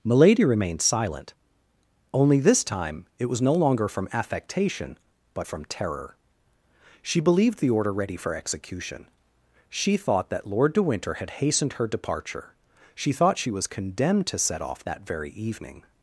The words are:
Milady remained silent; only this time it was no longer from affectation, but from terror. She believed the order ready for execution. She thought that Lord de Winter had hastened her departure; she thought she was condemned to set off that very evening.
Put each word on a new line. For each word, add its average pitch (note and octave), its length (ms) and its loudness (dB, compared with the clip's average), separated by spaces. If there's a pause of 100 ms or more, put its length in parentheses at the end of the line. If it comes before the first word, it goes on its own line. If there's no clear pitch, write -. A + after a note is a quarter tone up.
Milady D#3 400 8
remained G2+ 380 2
silent; G2 540 -2 (760)
only C#3 280 4
this F#3+ 240 4
time E2 420 -6 (140)
it B2 80 -2
was A#2+ 120 -4
no C3 140 4
longer C3+ 340 2
from F#2+ 240 -6
affectation, A2+ 840 -6 (380)
but F2 120 -6
from D#2 200 -10
terror. D2 500 -8 (880)
She - 160 -2
believed F3+ 400 4
the C3+ 120 2
order G#2+ 220 2
ready F#2+ 220 -4
for E2+ 180 -6
execution. - 760 -10 (600)
She - 260 0
thought G2 320 0
that - 180 -6
Lord B2 280 0
de G#3+ 80 4
Winter A2 320 -2
had - 260 -10
hastened C#3+ 400 0
her A#2 80 0
departure; - 640 -6 (400)
she C#3+ 200 -2
thought F3+ 240 4
she - 120 -2
was F#2+ 160 -2
condemned C3 600 -2
to - 120 -4
set D#2+ 220 -2
off C2 240 -8
that - 240 -8
very D2+ 280 -6
evening. G2+ 500 -8 (180)